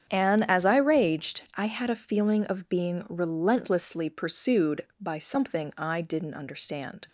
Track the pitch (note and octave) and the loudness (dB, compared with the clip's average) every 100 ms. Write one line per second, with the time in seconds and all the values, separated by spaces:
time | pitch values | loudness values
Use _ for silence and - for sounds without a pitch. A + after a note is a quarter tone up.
0 | _ F#3+ F#3+ G#3+ - F#3 F#3 B3+ C#4 D4+ | _ 0 4 4 4 4 6 4 6 4
1 | E3+ D#3+ - - - - G#3+ A3 B3 A3+ | 4 0 -4 -10 -12 -6 -4 -2 -4 -4
2 | - G#3 G#3 G#3+ G#3 F#3+ F3 F3+ F3 F3 | -2 0 2 2 0 -4 -2 -2 0 -4
3 | - E3+ E3+ E3 F3+ B3 - F3+ - E3 | -6 -4 -2 2 2 2 2 0 0 -4
4 | D#3 - E3 - - A#3 D#3 D3 - _ | -6 -4 -6 -2 2 4 2 0 -8 _
5 | F#3+ D#3 - C#4 C4 E3 D3 - D#3 E3 | -8 -8 -4 -2 -2 -4 -6 -6 -4 -4
6 | E3 D#3+ D#3+ - C#3 C#3+ - D3 C3+ - | -2 -4 -4 -8 -12 -10 -8 -8 -8 -14
7 | - | -20